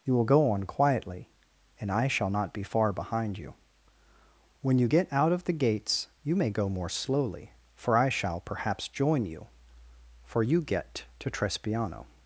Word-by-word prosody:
You 130 - +1
will 120 -1 +4
go 140 +4 +6
on 100 -1 -2
quietly, 120 -7 0 0.5
and 100 - -5
I 115 +6 +2
shall 110 -7 +1
not 105 0 -2
be 105 - -6
far 110 +1 +1
behind 110 +1 -4
you. - - -13 1.1
When 130 -1 +3
you 120 - +4
get 165 +9 +3
out 140 +4 +4
of 180 0 0
the 175 - +1
gates 110 -9 +1 0.2
you 155 +3 0
may 180 - +2
go 100 -1 -1
more 90 -2 -4
slowly, 135 - -2 0.2
for 115 - +2
I 130 +3 +5
shall 95 -8 -1
perhaps - - -4
join 140 -5 +1
you 80 - -12 0.8
for 115 - 0
you 160 +10 +3
get 150 - -4 0.2
to - - -4
Trespiano." 105 - -3
115 Hz, 175 wpm, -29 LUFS, 100-140 Hz, 1.1 s, go